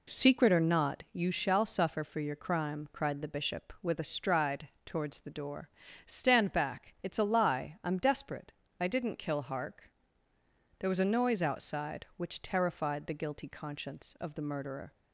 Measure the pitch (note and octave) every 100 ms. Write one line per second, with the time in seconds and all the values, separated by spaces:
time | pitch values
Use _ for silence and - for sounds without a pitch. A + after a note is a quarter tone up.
0 | - - C4 C4 A#3 F3 D#3+ E3+ C#3+ -
1 | - F3+ F3 - - F#3+ A3 - E3 -
2 | D3+ D#3+ D3 D3 - E3+ D3+ D3 D3+ -
3 | D3+ C#3+ D3+ D3 - D#3 - - F3 D#3+
4 | D#3 - G3+ E3+ D3 C#3 D3+ _ - E3
5 | D3+ - - D3+ C#3+ D3 D#3 _ - -
6 | - - B3+ B3 G3+ F3 C#3 A#2 - _
7 | F#3+ - G#3 A3+ F#3+ C3 D3 D#3 F3 F3+
8 | C4+ C#4 - C#3+ - _ _ _ F3+ B3+
9 | A#3+ - - D3 C3 C3 D3+ - - _
10 | _ _ _ _ _ _ _ _ F#3+ F#3
11 | F#3+ A#3 B3 G#3+ D#3+ - - D3 D3 -
12 | - - F3 - - F#3+ F3+ - D3 D3
13 | D3+ D3+ D3+ D3 - - D3+ D3 - C#3+
14 | - - D#3+ D3 D3 C#3+ C#3 C3+ D#3 _
15 | _